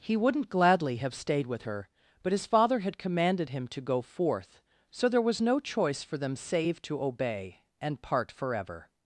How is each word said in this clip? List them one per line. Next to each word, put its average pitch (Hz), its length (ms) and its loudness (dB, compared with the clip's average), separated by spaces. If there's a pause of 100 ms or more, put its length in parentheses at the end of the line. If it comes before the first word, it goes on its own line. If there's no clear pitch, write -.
He 220 140 0
wouldn't 254 320 2
gladly 175 480 4
have 131 160 -4
stayed 143 320 -2
with 120 160 -6
her, 104 260 -8 (360)
but 185 80 0
his 196 160 -2
father 233 320 4
had 196 180 -4
commanded 175 520 0
him 127 180 -6
to - 140 -10
go 127 200 0
forth, 123 600 -4 (280)
so - 180 0
there 240 140 4
was 226 180 0
no 240 200 2
choice 165 420 -2
for - 160 -8
them 135 180 -2
save 165 460 -2
to 143 200 -4
obey 117 580 -4 (200)
and 147 220 -4
part 123 300 -2
forever. 101 580 -6 (160)